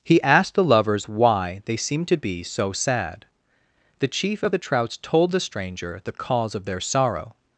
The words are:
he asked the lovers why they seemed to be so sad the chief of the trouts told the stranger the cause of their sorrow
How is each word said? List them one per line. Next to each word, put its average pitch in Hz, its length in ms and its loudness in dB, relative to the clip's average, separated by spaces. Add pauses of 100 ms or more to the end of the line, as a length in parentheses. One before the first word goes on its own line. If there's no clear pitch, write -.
he 165 180 6
asked 151 340 4
the 202 80 4
lovers 107 440 4
why 104 580 2
they 117 120 -4
seemed 160 300 -4
to 180 100 2
be 90 260 -6
so 98 280 -2
sad 98 540 -4 (760)
the 139 80 0
chief 202 340 -4
of 208 120 0
the 185 80 -2
trouts 120 420 -2
told 170 300 2
the 180 100 0
stranger 90 640 -8
the 110 80 -6
cause 117 420 -2
of 98 100 -6
their 95 160 -6
sorrow 120 540 -2 (240)